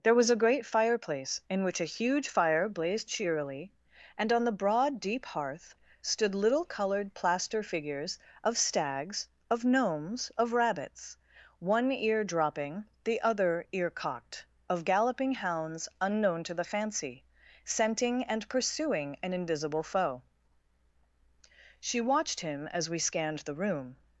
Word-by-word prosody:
There 225 +1 +8
was 245 0 +7
a 235 -2 +4
great 235 +2 +5
fireplace 220 - +1
in 190 0 0
which 180 -1 0
a 165 -2 -3
huge 270 +4 +1
fire 160 +3 +4
blazed 205 +2 -2
cheerily, 155 -5 -3 0.5
and 215 +3 +2
on 235 0 +4
the 235 -4 0
broad, 235 +7 +3
deep 215 +8 -3
hearth 150 -1 -7 0.3
stood 210 -3 +1
little 225 - +3
coloured 200 - -2
plaster 180 +4 +1
figures 155 -4 -4 0.3
of 220 +2 +1
stags, 140 +4 +1 0.2
of 230 +1 0
gnomes, 245 - +1
of 235 +1 +2
rabbits, 235 -2 0 0.4
one 225 +9 +3
ear 220 -4 +2
dropping, 160 0 -1 0.2
the 230 0 0
other 190 -7 +2
ear 175 -3 -1
cocked, - - -7 0.2
of 175 -2 -1
galloping 250 +7 +2
hounds 165 -6 -3
unknown 195 -3 +2
to 175 - -6
the 175 0 -4
fancy, 210 - -3 0.4
scenting 240 +3 +1
and 220 -2 -3
pursuing 255 - 0
an 185 0 -3
invisible 160 -3 -2
foe. 155 -8 -1 1.6
She 240 - 0
watched 290 +7 +2
him 150 -3 -5
as 170 -2 -2
we 170 - -2
scanned 155 -2 -1
the 150 - -5
room. 145 -7 -3
195 Hz, 140 wpm, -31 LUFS, 160-230 Hz, 1.6 s, There